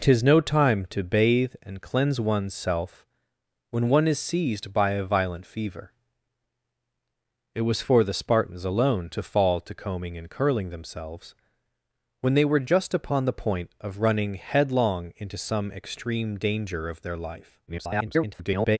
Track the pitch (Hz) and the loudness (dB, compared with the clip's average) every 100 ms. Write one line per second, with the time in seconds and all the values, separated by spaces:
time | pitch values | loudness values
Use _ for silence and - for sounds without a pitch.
0 | 139 123 127 160 156 151 139 104 92 - | 6 6 6 6 4 4 4 2 -2 -6
1 | 90 107 113 120 127 - 98 95 - 127 | 0 4 4 4 0 -6 -14 -14 -4 0
2 | 143 131 107 104 98 - - 85 85 - | 2 0 0 0 -2 -4 -2 -2 -4 -12
3 | _ _ _ _ _ _ _ 120 120 143 | _ _ _ _ _ _ _ -2 2 4
4 | 160 147 - 175 156 104 101 104 101 101 | 4 -2 -2 -2 -2 -4 -2 0 2 0
5 | 95 101 92 87 - - 104 92 - _ | 0 0 0 -4 -10 -8 -6 -8 -16 _
6 | _ _ _ _ _ _ _ _ _ _ | _ _ _ _ _ _ _ _ _ _
7 | _ _ _ _ _ 117 113 113 - 123 | _ _ _ _ _ -4 -2 -2 4 4
8 | 98 - - 113 98 90 92 98 139 104 | 4 -2 0 0 0 -4 -2 0 2 0
9 | 85 - - 104 95 87 - 92 104 92 | -4 -8 -2 2 2 2 -4 -10 -6 -6
10 | 87 87 85 - 143 120 92 82 80 85 | -6 -10 -12 -2 0 0 -4 -8 -12 -12
11 | 80 85 - _ _ _ _ _ _ _ | -12 -12 -16 _ _ _ _ _ _ _
12 | _ _ 127 139 147 147 127 180 - 175 | _ _ 2 2 4 2 2 0 2 -4
13 | - 143 131 - 113 90 85 _ 104 98 | 0 0 0 -2 -2 -2 -6 _ -12 0
14 | 110 107 104 98 - 143 143 127 113 90 | 2 2 -2 -6 -2 0 2 2 2 0
15 | 87 - 101 98 - 110 101 92 - - | -6 -10 -10 -8 -4 -4 -4 -10 -14 -10
16 | 120 113 110 101 107 107 101 85 82 82 | -4 -2 -2 -2 -2 -2 -4 -6 -6 -8
17 | 87 85 82 - - _ - 85 95 104 | -8 -6 -8 -10 -18 _ -12 -10 -4 -4
18 | 104 - 107 - 90 95 113 | -2 -2 -2 -6 -2 0 2